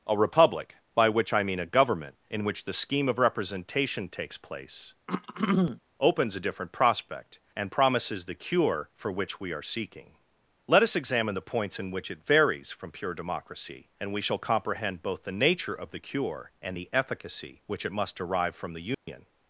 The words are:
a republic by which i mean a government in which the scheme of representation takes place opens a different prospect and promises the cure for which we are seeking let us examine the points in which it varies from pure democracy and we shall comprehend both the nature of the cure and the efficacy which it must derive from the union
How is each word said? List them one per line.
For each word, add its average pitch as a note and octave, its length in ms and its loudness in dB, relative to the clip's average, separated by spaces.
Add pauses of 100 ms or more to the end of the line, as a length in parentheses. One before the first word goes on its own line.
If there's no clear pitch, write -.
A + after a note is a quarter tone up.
a G#2+ 100 2
republic G#2 580 6 (200)
by A2+ 140 8
which A2 220 2
i G#2+ 120 4
mean F#2+ 160 0
a F2 60 -2
government G2 500 2 (140)
in G#2+ 140 -2
which G2+ 220 -2
the F#2+ 80 -4
scheme C#3 340 0
of B2 120 0
representation G#2 880 0
takes - 280 -8
place - 560 -12 (1080)
opens C3 360 2
a F#2 60 -6
different F2+ 300 -6
prospect - 680 0 (160)
and G2+ 160 -4
promises A#2+ 540 2
the F2+ 100 -8
cure A2 580 0
for - 180 -6
which F#2 280 -4
we F#2 120 -6
are D2+ 100 -6
seeking - 520 -8 (540)
let F#3 160 8
us G#3+ 120 2
examine A#2 380 0
the F#2+ 80 -4
points G#2 380 -4
in F#2+ 120 -6
which F#2+ 200 -6
it D#2+ 140 -12
varies C3+ 460 4
from E2+ 200 -12
pure F#2 220 -6
democracy E2 760 -8 (100)
and G2+ 140 -6
we G#2 80 -2
shall G#2+ 160 0
comprehend G#2 640 -2
both F#2+ 220 -4
the F#2+ 80 -8
nature B2+ 420 0
of F#2+ 180 -10
the G2+ 80 -10
cure F#2 520 -6 (100)
and F2+ 160 -6
the F2 160 -10
efficacy - 720 -4
which G2+ 200 -6
it F2 60 -4
must G2+ 240 -4
derive F2 400 -2
from E2+ 180 -10
the E2 80 -10
union E2+ 440 -10 (240)